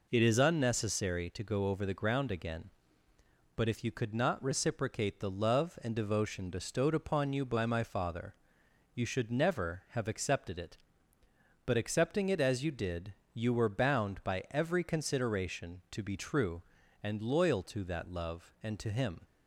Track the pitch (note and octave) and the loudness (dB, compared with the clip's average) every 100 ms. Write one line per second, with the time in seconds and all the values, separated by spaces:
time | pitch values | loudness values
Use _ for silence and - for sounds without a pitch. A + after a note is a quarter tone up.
0 | _ A#2+ A#2 A2 D3 E3+ B2+ A#2 G#2+ - | _ 6 6 6 4 4 2 2 -2 0
1 | G2 F2 F2 - G2 G2+ G2 G2 G2 F#2 | 0 0 -4 -6 -2 0 2 0 -2 -2
2 | G#2+ B2+ C3+ A#2+ F2 D#2+ F2+ _ _ _ | 0 0 -2 -4 -6 -8 -10 _ _ _
3 | _ _ _ _ _ - A2+ G#2+ A#2 - | _ _ _ _ _ -2 0 0 -4 -2
4 | A2+ A2 C3 F#3+ C3+ D3 D#3+ - C3 - | -4 2 2 2 -2 0 0 0 -4 2
5 | G#2 - G2+ F#2+ A2 B2+ E3+ - A#2 A2+ | 0 0 -4 2 4 4 2 -4 -4 -2
6 | G#2 G#2+ G#2+ - F#2 F2 - - C#3+ D#3 | 2 2 2 -2 -6 -6 -4 0 2 0
7 | - D3+ C#3+ C#3 C3 A#2 A2+ A#2 A2+ G#2 | 0 0 2 0 0 0 2 0 0 -2
8 | F2 E2+ G2+ - _ _ _ _ _ - | -2 -4 -10 -16 _ _ _ _ _ -4
9 | A#2+ - A2 A#2+ E3+ D#3 E2+ F2 _ A#2+ | -2 -2 0 2 2 2 -4 -4 _ -4
10 | G#2+ G#2 - C#3 - F2 E2+ - _ _ | -4 -4 0 0 -2 -8 -10 -16 _ _
11 | _ _ _ _ _ _ - A#2 - - | _ _ _ _ _ _ 0 0 2 2
12 | E3 G#3 F#3+ F#3+ C3 B2+ D#3 B2 G2 E2+ | 2 2 0 2 2 2 -2 -2 -2 -2
13 | G2+ - _ A#2 A#2+ A#2+ A2+ G2+ C3 C3+ | -6 -16 _ -2 2 4 2 4 2 2
14 | G2+ F#2+ - F#2+ - C#3+ E3 F3+ E3+ D#3+ | 0 -4 -2 -4 -2 -2 0 -2 0 -2
15 | - C#3 B2 G2+ F#2 - F2 F2+ _ - | 0 0 2 0 -2 -6 -10 -12 _ -8
16 | G2+ G2 - D3+ G2 E2+ - _ _ _ | -6 -6 0 0 0 -4 -12 _ _ _
17 | G#2 G#2+ A2+ D3 F3+ A2 - G#2 F2+ E2+ | -6 -4 0 2 4 2 -2 -6 -4 -6
18 | F2 F2 E2+ E2+ - _ A2 G#2 A2+ G#2+ | -4 -6 -6 -8 -14 _ -8 -6 -4 -2
19 | B2 E2 - _ | -4 -6 -16 _